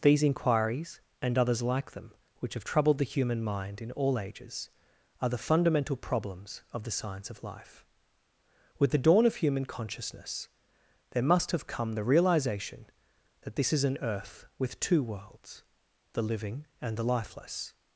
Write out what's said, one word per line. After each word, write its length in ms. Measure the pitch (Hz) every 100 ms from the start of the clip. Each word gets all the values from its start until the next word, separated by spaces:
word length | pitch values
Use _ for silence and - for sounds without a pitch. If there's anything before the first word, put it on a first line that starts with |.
These 220 | 147 147
inquiries 760 | 147 135 131 113 110 131 165 - _ _
and 160 | 127 123
others 240 | 120 117
like 300 | 120 131 -
them 220 | - 90 - _ _
which 180 | 120
have 100 | -
troubled 360 | - 151 147 139
the 120 | 139
human 320 | 139 123 117
mind 380 | 110 101 98 101
in 100 | 113
all 260 | 147 139 123
ages 520 | 98 - - - - _ _ _ _ _
are 80 | 123
the 80 | 120
fundamental 600 | - 160 170 156 143 135
problems 640 | - 120 101 90 98 - _
of 140 | 117
the 60 | 110
science 380 | - 104 95 -
of 140 | 113
life. 420 | 110 98 - - _ _ _ _ _ _ _ _ _ _
With 140 | 139
the 60 | 147
dawn 280 | 151 190 233
of 100 | -
human 280 | 151 139
consciousness 840 | 135 - 110 - - - - - - _ _ _ _ _ _
there 120 | 123
must 280 | 135 175 -
have 160 | 156 -
come 260 | - 113
the 120 | 107
realization 800 | 107 151 180 165 131 101 - 120 110 _ _ _ _ _
that 160 | - 127
this 160 | 135
is 100 | 147
an 140 | 135 135
earth 420 | 123 101 - - - _
with 200 | 127 -
two 220 | - 165
worlds, 600 | 117 101 101 - - - _ _ _ _ _
the 100 | -
living 440 | 110 110 101 127 151 _
and 200 | 120 110
the 60 |
lifeless. 720 | 117 123 104 - - - - _ _